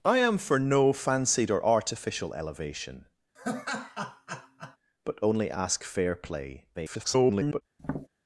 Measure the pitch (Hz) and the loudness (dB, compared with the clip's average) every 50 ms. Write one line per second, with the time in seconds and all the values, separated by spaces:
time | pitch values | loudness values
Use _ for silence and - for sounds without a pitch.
0 | _ 185 233 254 247 233 214 185 - - 143 135 135 139 139 139 139 135 135 - | _ 4 4 6 4 4 2 0 2 2 2 2 4 4 6 6 6 6 4 2
1 | - 143 131 131 131 - - - 113 104 104 90 - 107 117 110 - - 113 - | 0 0 2 2 2 2 2 2 2 2 2 2 4 4 4 4 2 -2 -8 -6
2 | - 110 - - 98 82 - - 80 78 73 - 80 73 73 - - 64 65 65 | -6 -6 -6 -4 -6 -6 -6 -6 -8 -8 -8 -8 -8 -8 -8 -10 -12 -12 -14 -16
3 | - _ _ _ _ _ _ - - 254 220 - - - 247 - - - - 208 | -18 _ _ _ _ _ _ -10 -8 -8 -8 -6 -6 -8 -8 -8 -10 -12 -10 -10
4 | 196 - - _ _ - - - - _ _ _ - - - _ _ _ _ _ | -10 -10 -10 _ _ -14 -14 -14 -14 _ _ _ -18 -18 -18 _ _ _ _ _
5 | _ - - - 107 107 110 110 107 - - 92 92 92 - - - - - 98 | _ -8 -4 0 0 2 2 2 0 -2 -2 -4 -2 -2 -4 -6 -6 -6 -2 0
6 | 90 90 87 - - - 82 73 67 67 67 69 _ _ _ 87 80 78 - 107 | 0 0 -2 -4 -6 -8 -8 -8 -8 -10 -14 -16 _ _ _ -10 -10 -8 -10 -8
7 | - - - 131 127 127 101 98 143 147 - - _ _ _ _ - - - - | -6 0 2 4 4 4 4 2 0 -2 -2 -6 _ _ _ _ -10 -8 -8 -8
8 | - _ _ _ _ | -10 _ _ _ _